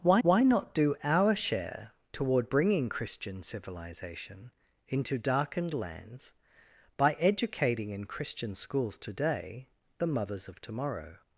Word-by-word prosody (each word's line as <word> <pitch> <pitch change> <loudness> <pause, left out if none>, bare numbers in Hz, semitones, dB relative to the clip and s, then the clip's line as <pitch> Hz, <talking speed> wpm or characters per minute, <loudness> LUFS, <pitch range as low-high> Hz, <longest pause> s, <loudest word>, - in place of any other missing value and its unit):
Why 185 +6 +7
why 185 +9 +7
not 260 -2 +4
do 150 -2 +4
our 185 +9 +5
share 205 +1 -3 0.2
toward 130 -4 +1
bringing 145 - +3
Christian 95 -2 -6
civilization 90 +5 -10 0.4
into 135 0 -1
darkened 145 +7 0
lands 110 - -8 0.6
by 140 +2 +6
educating 165 - +2
in 100 0 -7
Christian 110 -3 -6
schools 125 -2 -3
today 130 +3 -4 0.3
the 170 - +1
mothers 105 - -3
of - - -16
tomorrow? 120 +5 -6
135 Hz, 120 wpm, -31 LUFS, 105-165 Hz, 0.6 s, Why